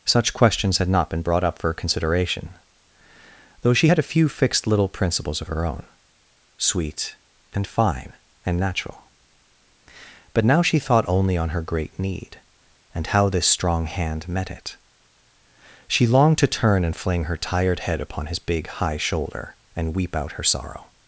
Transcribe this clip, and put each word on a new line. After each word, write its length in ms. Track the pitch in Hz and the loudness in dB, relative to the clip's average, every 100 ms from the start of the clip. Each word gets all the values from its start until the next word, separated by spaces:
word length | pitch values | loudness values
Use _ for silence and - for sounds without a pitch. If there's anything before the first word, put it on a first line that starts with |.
Such 280 | - 120 117 | 2 2 2
questions 440 | - 113 - 98 92 | 4 4 4 0 2
had 100 | 92 | 2
not 200 | 95 76 | 2 2
been 120 | 82 | -2
brought 220 | 82 85 | 0 2
up 160 | 87 - | 2 0
for 140 | 82 | -4
consideration, 760 | 78 85 - 82 87 90 - 87 - _ _ _ _ _ - - - - - | -2 -4 -2 0 0 0 -4 -8 -16 _ _ _ _ _ -20 -20 -20 -20 -2
though 120 | 123 | 2
she 160 | 123 160 | 4 4
had 120 | 170 | 4
a 40 | |
few 260 | - 160 160 | 2 2 2
fixed 380 | - 127 - - | 2 0 0 2
little 220 | 104 98 | 2 2
principles 520 | - 92 - 76 76 | 0 -2 0 -4 -6
of 80 | - | -4
her 160 | 78 | -2
own, 180 | 82 65 - _ _ _ _ _ _ _ | -2 -4 -12 _ _ _ _ _ _ _
sweet 600 | - 92 76 - - - _ _ _ | -2 -2 -4 -6 -12 -14 _ _ _
and 140 | 98 101 | -6 -2
fine 460 | - 110 65 - - _ _ | 2 0 0 -10 -20 _ _
and 140 | - 87 | -2 0
natural. 440 | 95 87 - - _ _ _ _ _ _ _ _ - - - - _ | -2 -4 -10 -16 _ _ _ _ _ _ _ _ -20 -20 -20 -20 _
But 120 | 117 | 0
now 180 | 110 151 | 4 4
she 160 | 170 156 | 4 0
thought 260 | - 117 - | 2 2 4
only 280 | 92 95 87 | 2 2 2
on 140 | 82 | 0
her 100 | 82 | -2
great 380 | 82 82 78 - | -2 -4 -4 -6
need, 420 | 95 87 - - _ _ _ _ _ | -6 -6 -12 -18 _ _ _ _ _
and 120 | 90 82 | -6 0
how 220 | 101 101 | 2 2
this 180 | 90 - | 2 0
strong 400 | - 90 82 80 | 0 0 0 -2
hand 420 | 92 80 78 85 | -4 -4 -4 -6
met 220 | 92 92 | -6 -6
it. 260 | - - - _ _ _ _ _ _ _ _ - - - | -10 -14 -18 _ _ _ _ _ _ _ _ -20 -20 -6
She 200 | - 120 | 0 4
longed 320 | 127 151 156 | 6 6 4
to 80 | 139 | 0
turn 380 | - 113 98 | 2 2 4
and 100 | 85 | 2
fling 300 | - 95 87 | -2 -2 -2
her 120 | 80 85 | -2 -6
tired 440 | - 90 92 87 | -4 0 0 0
head 200 | - 80 | -2 -4
upon 260 | - - 78 | -4 -8 -6
his 120 | 85 | -8
big, 280 | - 82 80 | -4 -4 -4
high 320 | - 85 78 | -4 -4 -2
shoulder 580 | - 82 73 - - - _ | -4 -4 -4 -8 -14 -18 _
and 200 | - 80 | -6 -2
weep 200 | 87 90 | -2 -2
out 180 | 78 71 | -4 -6
her 100 | - | -4
sorrow. 460 | - - - - - _ | -4 -4 -8 -14 -18 _